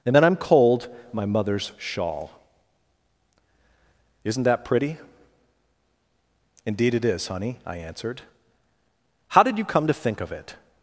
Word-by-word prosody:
And 125 +4 +5
then 145 - +9
I'm 170 +3 +7
cold 120 -7 +5 0.3
my 110 -2 -4
mother's 105 0 -1
shawl." - - -6 1.9
"Isn't 125 +4 -2
that 120 -2 +2
pretty?" 140 +6 0 1.7
"Indeed 120 +3 0
it 120 0 -1
is, 115 - -1
honey," 105 +7 -7
I 85 - -9
answered. 85 - -10 1.1
"How - - +8
did 260 -4 -1
you 220 - -1
come 160 -5 0
to 150 - +3
think 115 -6 -4
of - - -8
it?" - - -13
120 Hz, 135 wpm, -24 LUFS, 105-135 Hz, 1.9 s, then